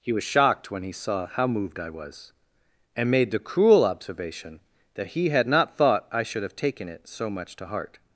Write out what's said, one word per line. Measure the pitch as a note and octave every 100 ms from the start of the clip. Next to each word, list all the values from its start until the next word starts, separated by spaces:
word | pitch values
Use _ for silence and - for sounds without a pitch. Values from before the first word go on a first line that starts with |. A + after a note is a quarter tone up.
He | -
was | A2
shocked | - C#3+ C#3 G#2+ -
when | G2
he | F#2
saw | F2+ - G2 F2+
how | - B2+
moved | A2+ G2 F2+
I | E2
was, | D#2+ D2 - - _ _ _ _ _ _
and | - A#2+
made | C3 A#2
the | G#2+
cruel | - - A3 G#3
observation, | G#2 F#2 - F2+ E2+ - E2 D#2+ _ _ _
that | - G2
he | E3 F3
had | D3 A#2+
not | D3+ D#3 -
thought | C#3+ G#2 -
I | A#2
should | A2+ A2+
have | G2
taken | - C#3+ - F2+
it | E2 -
so | - A2+
much | F#2+ E2+ -
to | F2+
heart. | G2+ D2+ - _